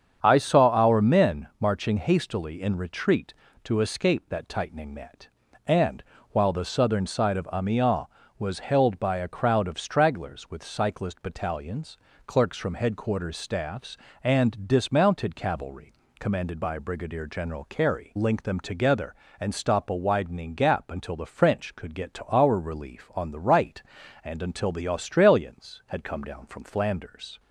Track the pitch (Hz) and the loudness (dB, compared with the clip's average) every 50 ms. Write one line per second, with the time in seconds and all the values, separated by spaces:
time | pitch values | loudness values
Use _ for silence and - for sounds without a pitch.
0 | _ _ _ _ - 107 123 139 - - - 143 131 120 117 113 113 113 117 107 | _ _ _ _ 4 6 6 6 4 6 6 8 8 8 6 6 6 6 6 6
1 | 104 113 156 196 180 107 80 73 78 - _ _ 107 104 98 - - 120 107 98 | 6 6 6 6 4 4 2 -2 -8 -14 _ _ 0 0 0 0 0 -2 -2 0
2 | - - 180 175 - - - 101 80 78 80 92 95 104 98 87 90 85 - - | 2 2 2 2 2 -2 -6 -6 -6 -6 -8 -4 -2 -2 -2 -2 -4 -6 -6 -4
3 | - - 180 98 - - - _ _ _ _ _ _ - 117 107 110 - - - | 0 2 2 2 0 -10 -20 _ _ _ _ _ _ -2 0 0 0 -2 -2 0
4 | - 180 165 110 _ _ 95 82 - _ - 107 90 - - 80 78 71 73 73 | 0 0 0 0 _ _ -8 -8 -8 _ -6 -6 -6 -6 -8 -14 -12 -12 -12 -14
5 | 65 - - _ - _ _ _ _ _ _ - _ - 156 175 156 85 - - | -14 -16 -20 _ -20 _ _ _ _ _ _ -12 _ 2 2 4 2 2 -2 -8
6 | - _ - - _ _ _ 107 101 98 87 87 87 - - - 127 110 107 101 | -18 _ -20 -20 _ _ _ 2 2 2 2 0 -4 -2 0 2 2 2 2 0
7 | 95 - - - 113 104 98 95 85 - - 92 92 101 110 123 123 123 107 76 | 0 -2 0 0 0 2 0 -2 -4 -4 -4 -2 -2 0 0 2 2 2 2 0
8 | - _ _ _ - _ _ _ 104 98 92 - - - 139 139 135 120 98 - | -4 _ _ _ -20 _ _ _ -6 -6 -6 -6 -4 0 2 4 4 4 2 0
9 | 107 95 92 90 90 87 - - - 120 113 110 98 87 76 - - - - 147 | -2 -2 -2 -4 -6 -8 -6 -2 0 2 2 2 0 -2 -6 -8 -12 -2 2 2
10 | 151 160 135 87 73 - 80 - - _ - - - - - - 104 107 98 - | 2 2 2 -2 -10 -12 -14 -18 -16 _ -14 -14 -12 -12 -4 -2 -2 -2 -2 -4
11 | 98 90 - _ - 95 - - - 90 82 76 73 78 104 151 160 - - _ | -8 -8 -8 _ -12 -12 -8 -6 -6 -4 -4 -6 -6 -8 -8 -8 -8 -10 -18 _
12 | _ _ _ _ _ - - 135 120 - - - - 98 87 - 120 120 104 - | _ _ _ _ _ -2 2 2 2 2 -2 -6 -6 -6 -4 -2 -2 -2 -2 -4
13 | - 113 101 95 87 85 85 - - - 107 92 - 78 95 117 - - - _ | -4 -4 -4 -2 -4 -6 -8 -10 -8 -6 -4 -4 -4 -4 -8 -10 -12 -14 -20 _
14 | - - - _ - 123 135 135 127 113 - 107 98 98 131 127 - - 127 143 | -20 -20 -20 _ 0 2 2 4 4 2 0 -2 -2 2 2 2 2 2 2 4
15 | 180 202 185 - - 95 78 - - 98 85 69 69 67 67 65 - _ _ _ | 4 4 2 2 -4 -6 -6 -4 -4 -4 -4 -4 -6 -12 -12 -16 -20 _ _ _
16 | _ _ _ _ - 107 101 92 90 85 85 80 87 80 80 78 73 - 90 76 | _ _ _ _ -2 -2 0 0 -2 -4 -4 -4 -4 -6 -6 -6 -6 -6 -6 -6
17 | 85 80 82 80 78 76 - 92 85 85 80 73 - _ - - 160 147 - - | -6 -8 -6 -8 -8 -8 -6 -6 -6 -6 -6 -8 -12 _ -4 0 0 0 0 -2
18 | - - _ 104 110 113 110 104 _ 107 95 90 - - - 87 120 135 143 113 | -6 -10 _ -2 0 0 0 0 _ -4 -4 -4 -4 -8 -4 0 2 2 2 0
19 | 80 - - _ _ - - _ 87 104 - - - - 107 101 - - 95 90 | -2 -10 -12 _ _ -20 -12 _ -6 -6 -4 -2 0 2 2 2 0 -2 -6 -2
20 | 87 101 101 101 98 82 85 85 82 82 82 80 135 151 143 - - - 92 92 | 0 0 0 0 -2 -4 -6 -8 -8 -8 -2 0 2 2 2 0 -2 -8 -10 -8
21 | - - 87 80 80 - _ - 175 165 117 - - - _ - - 80 78 95 | -6 -6 -8 -8 -8 -12 _ 4 4 4 4 0 -6 -16 _ -14 -14 -10 -8 -8
22 | 87 - _ - - - 107 123 143 143 113 95 80 82 80 76 71 65 62 - | -10 -8 _ -14 -6 0 4 4 6 6 4 0 -2 -6 -8 -8 -10 -12 -16 -18
23 | - _ - - 87 80 - 78 82 110 156 170 104 - _ - _ _ - - | -20 _ -6 -6 -6 -6 -8 -4 2 4 4 4 4 -2 _ -20 _ _ -20 -20
24 | - - - - _ - 82 82 92 87 85 - - 95 85 85 87 90 87 - | -20 -20 -20 -16 _ -10 -8 -6 -6 -6 -4 -2 -2 -2 -2 -2 -4 -4 -4 -4
25 | - - - 170 190 208 165 101 76 62 - _ - - - - _ _ - - | -6 -2 2 6 6 6 6 6 2 -4 -16 _ -20 -20 -20 -20 _ _ -10 -10
26 | - - 80 73 71 - - - - - - - - - - 104 101 107 98 85 | -8 -8 -8 -8 -8 -10 -12 -14 -14 -16 -16 -16 -16 -6 -4 -2 0 0 -2 -4
27 | - - - - - - - - _ _ | -6 -12 -18 -18 -18 -18 -20 -20 _ _